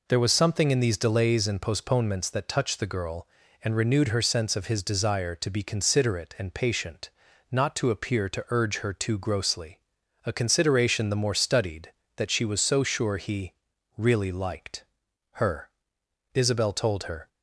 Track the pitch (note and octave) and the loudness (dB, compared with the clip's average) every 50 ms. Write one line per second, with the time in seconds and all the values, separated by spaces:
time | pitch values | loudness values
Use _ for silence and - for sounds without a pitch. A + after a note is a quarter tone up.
0 | _ _ B2 B2 A#2+ A#2 - - E3 E3 E3 - D#3+ C#3+ C3+ B2+ B2 A#2 G#2+ - | _ _ 2 2 4 4 4 4 4 2 4 2 2 2 4 4 4 2 2 2
1 | - A#2 A2 A#2 A#2 A#2 A#2 A2+ G#2 G#2 G2+ F#2+ - - G#2+ - - - C3+ B2 | 2 2 4 4 4 4 2 2 2 0 -2 -2 -2 -2 -2 -2 0 0 0 2
2 | A2+ G#2 G2 F#2 F2+ - - G#2 - - - C#3 C3+ - - - A2+ F#2+ F#2+ F#2 | 2 0 -2 -2 -4 -4 -6 -6 -6 -2 -2 -2 -2 -2 -4 -4 -4 -4 -4 -6
3 | F2 E2 E2 E2+ - _ _ _ _ _ _ _ - A2 A2 A2 A2+ A#2 C3+ D3 | -4 -4 -6 -8 -10 _ _ _ _ _ _ _ -4 -2 0 2 2 4 4 4
4 | D3 B2 G2+ A#2+ A2 - - A#2+ A2 A2 - G#2 - - A#2 G#2 F#2 - G#2 F#2+ | 4 2 2 0 0 2 0 0 0 0 -4 -4 -2 -2 -2 -2 -2 -2 -2 0
5 | G#2+ G#2+ G2+ G2 F2+ F2 E2+ - - - F#2+ G#2+ G2 - - G2+ - - - D3 | 0 0 0 0 -2 -4 -6 -6 -8 -4 -4 -4 -4 -4 -4 -2 0 2 2 4
6 | C3+ A#2+ G2 F2 D#2+ _ - - G2+ F#2 _ - B2+ B2 G2+ - - F2 - - | 2 2 -2 -2 -6 _ -10 -10 -10 -8 _ -2 -2 0 0 -2 -6 -8 -12 -14
7 | - - _ _ _ _ _ _ _ _ A#2+ B2+ C#3 D#3 - - - B2 G#2+ - | -18 -20 _ _ _ _ _ _ _ _ 0 0 0 0 -2 0 0 0 0 0
8 | - - B2+ A2 G2 F#2+ - A#2+ - - A#2+ A#2+ A2+ G#2+ G2+ - - G#2 F#2+ _ | -2 -2 0 0 0 -2 -4 -8 -6 -2 0 0 0 0 -2 -4 -6 -6 -6 _
9 | - - A2 G2 F#2 A2 G#2 G2 F#2 - - F2+ E2 D#2+ E2+ _ _ _ _ _ | -4 -4 -4 -2 -2 -2 -2 0 0 -2 -4 -4 -6 -14 -16 _ _ _ _ _
10 | _ _ _ _ _ A#2+ - - B2 A2+ - - E3 D#3 C3+ B2 A#2+ A2+ - - | _ _ _ _ _ -8 -4 -2 0 2 2 4 4 4 4 4 4 4 2 0
11 | A2 G#2 G2+ G#2 G#2 G#2 F#2+ - - - - B2 G2+ F2+ D#2 D#2+ D#2+ - _ _ | 0 0 0 0 0 0 0 0 0 2 2 2 2 0 -8 -12 -16 -20 _ _
12 | _ _ _ - B2 - - - B2+ G#2 G#2 G2+ - - C#3+ C#3 C3 - - - | _ _ _ -6 -4 -2 0 -2 0 0 0 0 0 2 2 2 2 0 -2 -2
13 | A#2+ G#2+ G2+ F#2 - - G#2 G2 F#2 E2+ _ _ _ _ _ _ _ _ _ - | 0 -2 -2 -2 -4 -4 -4 -4 -6 -8 _ _ _ _ _ _ _ _ _ 0
14 | G#2+ A#2+ A#2+ G#2+ G2 F#2+ F#2 F#2 F#2+ F#2 D#2+ - _ - - - _ _ _ _ | 4 4 4 4 2 -2 -2 -2 -4 -4 -6 -8 _ -14 -14 -14 _ _ _ _
15 | _ _ _ _ _ _ _ - B2 G2 D#2+ D2 - _ _ _ _ _ _ _ | _ _ _ _ _ _ _ 0 0 0 0 -2 -10 _ _ _ _ _ _ _
16 | _ _ _ _ _ _ _ C3+ B2+ A#2+ A#2+ A2+ A2+ G#2 G2 - - A2+ G#2 F#2 | _ _ _ _ _ _ _ 0 2 2 2 2 2 0 0 0 0 0 0 0
17 | - - E2+ D#2+ - _ _ _ | -4 -8 -10 -10 -10 _ _ _